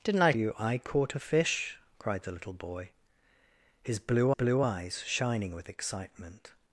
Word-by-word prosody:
"Didn't 205 -4 +3
I 170 -2 +9
you 110 -1 0
I 110 +3 +1
caught 140 +2 0
a - - -2
fish?" 160 +3 +2 0.2
cried 100 -3 -3
the 95 - -7
little 95 +2 -10
boy, 90 0 -10 0.9
his 115 -4 -2
blue 120 +4 +3
blue 125 -1 +4
eyes 95 -10 -1
shining 115 -8 0
with 85 0 -12
excitement. - - -8
115 Hz, 160 wpm, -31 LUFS, 95-130 Hz, 0.9 s, I